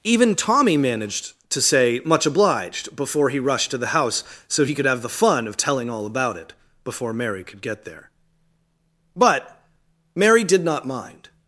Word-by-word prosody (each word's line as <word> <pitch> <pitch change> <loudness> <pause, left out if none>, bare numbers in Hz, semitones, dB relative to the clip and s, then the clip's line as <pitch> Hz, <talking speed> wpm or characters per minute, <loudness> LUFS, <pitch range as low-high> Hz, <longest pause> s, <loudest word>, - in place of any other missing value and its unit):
Even 230 0 +4
Tommy 215 - +3
managed 115 -7 -3 0.2
to - - 0
say, 120 -1 +4
"Much 160 -1 +3
obliged!" 190 +6 0
before 140 0 0
he 140 +2 -3
rushed 135 -3 -1
to - - -3
the - - -4
house - - 0 0.2
so 150 - +2
he 150 +1 -2
could 140 -1 -3
have 130 -2 +1
the 120 - -8
fun 205 - +1
of 105 - -11
telling 130 -4 -1
all 110 -3 -7
about 120 +2 -3
it - - -17 0.3
before 115 -2 -7
Mary 110 -5 -5
could 100 +2 -20
get 110 +1 -9
there. - - -18 1.1
But 245 +2 +2 0.5
Mary 220 +5 +6
did 190 -2 +3
not 155 -5 -3
mind. 130 -4 -11
135 Hz, 180 wpm, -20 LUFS, 120-175 Hz, 1.1 s, Mary